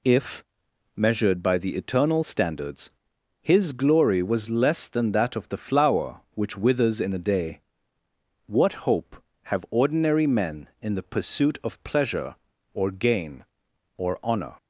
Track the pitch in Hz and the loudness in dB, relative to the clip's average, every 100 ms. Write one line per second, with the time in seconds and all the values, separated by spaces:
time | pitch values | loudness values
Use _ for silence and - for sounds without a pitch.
0 | 131 123 - - _ _ _ _ _ - | 4 2 2 -14 _ _ _ _ _ 0
1 | 107 113 107 90 92 92 90 78 - 127 | 2 4 2 2 2 0 0 -6 -2 0
2 | 147 160 160 - 87 73 73 71 - _ | 2 0 -2 0 0 -2 -8 -10 -18 _
3 | _ _ _ _ - 190 180 123 139 156 | _ _ _ _ 2 2 2 0 2 4
4 | 135 92 92 113 107 117 131 175 - 117 | 4 2 2 -2 0 2 2 0 -4 -2
5 | 117 104 120 110 - 101 - 139 147 95 | 0 2 0 -4 -8 -10 0 2 4 2
6 | 67 - _ - 104 98 110 123 113 110 | -2 -10 _ -6 -6 0 0 2 2 0
7 | 98 95 90 95 82 82 _ _ _ _ | -2 -2 0 0 -2 -10 _ _ _ _
8 | _ _ _ _ - 107 190 - - 95 | _ _ _ _ -4 0 0 0 0 0
9 | - - _ _ - 98 92 113 139 160 | -2 -20 _ _ -4 -4 -2 0 2 2
10 | 156 156 151 117 87 76 73 _ 110 98 | 0 2 2 0 -2 -6 -16 _ -4 -4
11 | - 107 - - 147 151 110 - - 147 | -4 -4 -4 0 0 0 -8 -10 -4 -2
12 | 139 87 67 - _ _ _ 107 95 95 | 0 -4 -6 -12 _ _ _ -4 -4 0
13 | 120 113 78 65 - _ _ _ _ - | 0 0 -4 -14 -20 _ _ _ _ -6
14 | 90 90 113 113 67 - | -4 -2 -2 -2 -4 -12